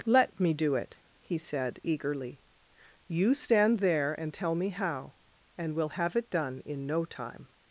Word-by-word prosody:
"Let 255 -1 +6
me 170 -4 +3
do 150 -2 +2
it," - - -3 0.2
he 175 - -3
said, 140 -6 -3
eagerly, 145 -5 -3 0.7
"You 190 +10 +3
stand 230 -5 +5
there 155 -7 +2
and 155 -1 -5
tell 165 -4 -1
me 180 +4 0
how, 180 -8 -3 0.5
and 160 -2 -3
we'll 160 -1 0
have 170 +1 -2
it 235 0 0
done 145 -7 -2
in 140 -2 -6
no 165 +3 0
time." - - -10
165 Hz, 170 wpm, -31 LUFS, 145-190 Hz, 0.7 s, Let